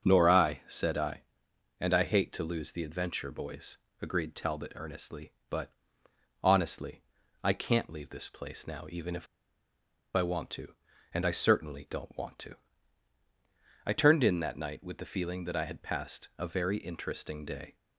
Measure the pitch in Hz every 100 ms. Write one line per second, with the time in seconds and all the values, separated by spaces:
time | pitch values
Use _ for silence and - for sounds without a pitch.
0 | - 95 85 92 78 76 - - 82 78
1 | 76 78 _ _ _ _ _ _ 90 90
2 | 90 104 85 - 82 85 73 87 80 87
3 | 90 - 69 69 71 73 - - _ _
4 | 82 92 78 - 82 76 80 - 82 69
5 | - 76 76 _ _ 78 73 _ _ _
6 | _ _ _ _ 92 95 85 - 71 -
7 | _ _ _ _ 98 98 - 117 - 78
8 | 71 71 - - 71 - - 76 80 87
9 | 85 85 - _ _ _ _ _ _ _
10 | _ 92 90 87 76 - 76 - _ _
11 | _ 90 87 87 - - 76 71 76 73
12 | - - - - - - _ _ _ _
13 | _ _ _ _ _ _ _ _ - 104
14 | 147 160 117 90 80 - 73 76 90 87
15 | 87 95 87 92 87 82 80 78 - 76
16 | 69 - - - 82 92 90 104 87 82
17 | - - - 76 76 71 67 _ _